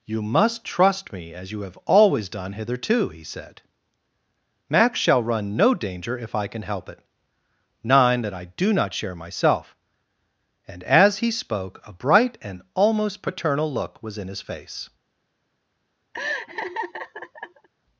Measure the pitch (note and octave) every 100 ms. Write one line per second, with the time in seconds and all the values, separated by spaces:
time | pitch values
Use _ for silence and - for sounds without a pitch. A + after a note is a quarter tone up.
0 | - A2 G#2+ C3+ A3+ - - - F#3+ F#3+
1 | - F#2+ E2 E2+ F#2 G#2 G2 - - F#3+
2 | G#3 C3+ G2 G2+ F#2 G2+ G#2+ B2 - A#3+
3 | A#2+ D#2+ D#2+ - D#2 - _ _ _ _
4 | _ _ _ _ _ _ _ D3+ A#3+ A#3+
5 | - C3 A2+ A2+ G2+ G#2+ A3+ G#3+ G#2 F2+
6 | G2+ B2 B2 G#2+ G2+ A2+ G#2 G2+ - F2
7 | _ _ _ _ _ _ _ _ A2+ C3+
8 | B2 B2 A2 F#2 F2+ - G3 F#3+ G2+ -
9 | G2 F2 E2+ - D#3+ F#2 - _ _ _
10 | _ _ _ _ _ _ - F#2 - C#3+
11 | G3+ G3+ A#3 A3 - G#2 F#2 - - F2+
12 | B2+ F#3 B3 - A2 F#2 - - G#3+ A3
13 | G#3+ - - - D#3+ C#3+ D#3 B2 F2 _
14 | A2 G#2 F#2 G2 - D#2+ - - - _
15 | _ _ _ _ _ _ _ _ _ _
16 | _ - D5 C5+ - F4+ F#4+ A4 F4+ -
17 | C5 - - - F4+ _ _ _ _